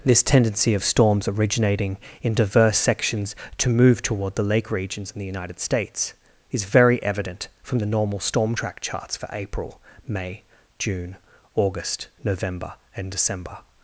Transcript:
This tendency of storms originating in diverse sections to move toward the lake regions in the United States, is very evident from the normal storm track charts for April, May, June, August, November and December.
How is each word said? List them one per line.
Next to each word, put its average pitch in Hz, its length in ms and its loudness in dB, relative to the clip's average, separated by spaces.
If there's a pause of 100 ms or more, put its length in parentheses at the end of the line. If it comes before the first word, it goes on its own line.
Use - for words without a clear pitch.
This 123 200 4
tendency 117 500 4
of 98 100 0
storms 104 440 4
originating 101 720 0 (240)
in 117 100 -2
diverse 110 460 4
sections - 580 -2 (220)
to - 100 0
move 120 340 6
toward 98 340 -4
the 107 60 0
lake 107 300 0
regions 98 400 -6
in 104 80 -12
the 98 60 -6
United 90 340 -8
States, - 540 -4 (360)
is 104 140 -4
very 120 380 4
evident 95 480 -6 (140)
from 123 160 -2
the 107 60 0
normal 104 340 0
storm 113 360 0
track 110 280 -6
charts - 340 -8
for - 160 -10
April, - 500 -8 (240)
May, 95 380 -8 (360)
June, 92 380 -4 (380)
August, 95 540 -2 (140)
November 90 500 -4 (220)
and 95 140 -6
December. 92 500 -6 (240)